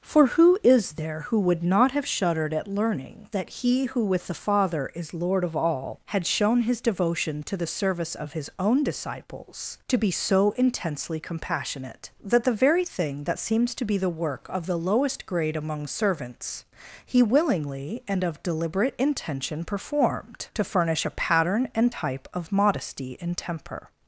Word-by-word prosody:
For 300 -2 +6
who 340 +8 +7
is 245 -11 +6
there 155 +1 -6
who 225 - +3
would 175 -3 +2
not 200 +9 +5
have 285 +1 -1
shuddered 160 - 0
at 155 +6 -2
learning 205 - -3
that 195 -4 -3
He 255 +1 +1
Who 255 -2 -1
with 185 -4 0
the 175 - -3
Father 185 -6 0
is 170 -1 -8
Lord 180 +2 0
of 165 -2 -3
all 155 -4 -1
had 200 -4 -1
shown 220 +6 +3
His 240 0 0
devotion 170 -8 -1
to 195 - -4
the 175 -3 -3
service 175 -3 -2
of 150 0 -9
His 155 -4 -6
own 230 +10 +3
disciples - - -7
to 250 - +3
be 215 -4 +1
so 195 +3 +3
intensely 170 - -1
compassionate, 155 -5 -6
that 240 +4 +3
the 255 - +3
very 280 - +4
thing 150 - -4
that - - -2
seems 230 +2 +1
to 255 - -3
be 205 -1 +1
the 190 -1 0
work 160 -4 -4
of 185 -3 -4
the 180 -1 -1
lowest 235 +11 0
grade 160 -3 -1
among 155 -1 -4
servants, 150 - -3 0.4
He 250 0 +5
willingly 210 - 0
and 195 -2 -1
of 170 -4 -3
deliberate 170 - -1
intention 160 - -2
performed, 205 +10 -2
to 210 - 0
furnish 170 -5 +1
a - - -2
pattern 180 +10 +2
and 240 +2 +3
type 130 - -5
of 175 0 -6
modesty 195 -10 0
in 175 0 -3
temper? 170 -3 -7
185 Hz, 175 wpm, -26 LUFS, 160-230 Hz, 0.4 s, who